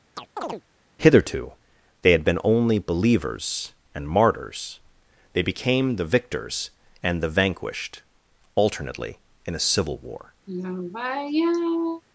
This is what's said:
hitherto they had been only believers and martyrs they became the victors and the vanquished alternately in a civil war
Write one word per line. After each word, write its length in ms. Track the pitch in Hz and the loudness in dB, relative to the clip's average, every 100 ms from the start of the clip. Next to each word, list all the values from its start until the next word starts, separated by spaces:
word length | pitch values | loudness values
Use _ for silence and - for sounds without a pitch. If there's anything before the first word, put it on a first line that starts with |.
| _ - - - 359 208 _ _ _ _ | _ -16 -12 -10 -10 -10 _ _ _ _
hitherto 540 | 156 123 - 65 62 - _ _ _ _ | 6 8 4 -8 -10 -16 _ _ _ _
they 100 | 92 | 6
had 140 | 85 82 | 6 4
been 120 | 85 | 2
only 340 | 104 113 117 107 | 2 2 2 0
believers 920 | 87 85 113 113 62 57 - - - _ _ | 0 0 4 2 0 -8 -8 -8 -10 _ _
and 120 | - 73 | -10 0
martyrs 760 | 90 113 - 57 - - - - _ _ _ _ | 4 4 2 -10 -12 -14 -16 -20 _ _ _ _
they 80 | 92 | -2
became 560 | 92 - 127 127 131 113 | -2 -2 0 0 0 -2
the 80 | |
victors 680 | 82 123 - - 57 - - _ _ - | 0 0 0 -8 -6 -8 -10 _ _ -6
and 200 | 90 85 | -4 -2
the 60 | 80 | 0
vanquished 760 | 82 95 87 - - - - _ _ _ _ _ | 2 0 0 -8 -8 -12 -14 _ _ _ _ _
alternately 640 | - 104 - 67 62 58 - _ _ - | 0 2 0 -8 -8 -10 -10 _ _ -10
in 80 | |
a 60 | 85 | -4
civil 360 | - - 78 65 | 0 0 0 -6
war 380 | 64 - - _ - 180 185 185 175 214 247 277 285 302 339 339 339 330 330 330 _ | -10 -16 -16 _ -10 -8 -6 -8 -8 -8 -6 -6 -2 0 2 2 0 0 -2 -6 _